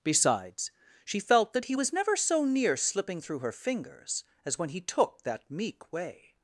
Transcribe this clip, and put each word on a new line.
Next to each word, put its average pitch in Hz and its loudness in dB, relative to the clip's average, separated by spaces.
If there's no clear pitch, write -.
Besides, 113 2
she - -4
felt 226 6
that 247 -2
he 262 -2
was 269 0
never 403 2
so 320 2
near 262 2
slipping 190 -2
through 147 -6
her 117 -4
fingers - -6
as 139 -4
when 165 -4
he 180 -8
took - 0
that 113 -6
meek 185 -8
way. 160 -10